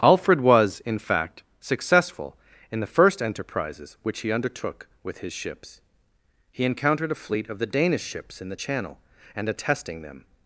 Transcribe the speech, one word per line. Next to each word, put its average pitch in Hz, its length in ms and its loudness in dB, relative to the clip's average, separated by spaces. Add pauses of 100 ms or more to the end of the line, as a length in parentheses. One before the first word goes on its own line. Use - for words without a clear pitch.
Alfred 170 380 6
was, 113 380 6
in 113 180 -6
fact, 85 480 -4 (160)
successful - 760 0 (340)
in 113 80 -2
the 104 60 -4
first 190 360 4
enterprises 76 800 -6
which 110 180 -4
he 107 120 -2
undertook 117 560 -4 (160)
with 92 140 -8
his 90 160 -10
ships. - 480 -12 (680)
He - 140 -4
encountered 151 480 0
a - 100 -8
fleet 107 280 -4
of 104 80 -10
the 113 80 -2
Danish 143 360 0
ships - 380 -12
in 92 80 -10
the 95 80 -8
Channel, 101 460 -8 (360)
and 107 140 -4
attesting 90 540 -4
them. 69 240 -16 (180)